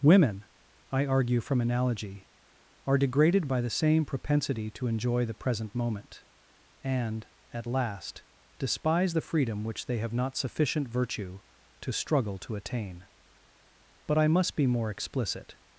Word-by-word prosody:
Women, 140 - +7 0.5
I 135 +1 +2
argue 130 -3 +2
from 130 +1 +1
analogy, 115 -5 -1 0.6
are 135 0 +5
degraded 150 +6 +4
by 130 -2 +1
the 120 - -2
same 155 +5 +4
propensity 135 -6 -1
to 125 +3 -4
enjoy 120 +2 +1
the 115 -2 -6
present 110 -3 -3
moment; 120 -4 -4 0.6
and, 120 -5 -2 0.3
at 120 0 -6
last, 120 -7 -3 0.4
despise 165 +7 +1
the 160 - +2
freedom 115 -12 -1
which 110 0 -5
they 125 -2 -1
have 115 +1 -3
not 125 +2 -1
sufficient 140 +1 0
virtue 110 -6 -3 0.4
to - - -4
struggle 110 -11 0
to 105 +4 -7
attain. 100 -4 -6 1.0
But 150 +1 +3
I 155 - +6
must 175 +3 +3
be 145 -3 +3
more 115 -3 +1
explicit. 105 - -4
125 Hz, 145 wpm, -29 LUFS, 110-140 Hz, 1.0 s, Women